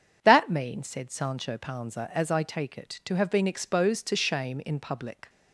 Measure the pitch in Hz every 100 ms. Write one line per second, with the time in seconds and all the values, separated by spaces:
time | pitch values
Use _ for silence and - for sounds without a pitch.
0 | _ _ 214 262 - 156 127 107 - 131
1 | 127 - 139 131 - 113 - 127 117 117
2 | 113 165 160 160 151 - 143 - - -
3 | - 185 190 202 190 - - 180 185 220
4 | - 208 - 147 131 131 - 147 - 127
5 | 120 - - _ _